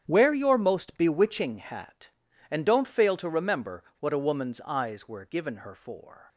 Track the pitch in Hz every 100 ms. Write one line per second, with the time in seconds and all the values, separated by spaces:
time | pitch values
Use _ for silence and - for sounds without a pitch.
0 | - 180 277 294 277 254 190 185 - -
1 | 170 151 214 - 151 107 - 104 87 _
2 | - _ _ _ _ 151 151 247 262 -
3 | 208 185 175 160 185 170 101 90 _ _
4 | 147 147 143 143 127 120 - 139 120 104
5 | - 104 95 165 156 104 101 92 - 92
6 | - - -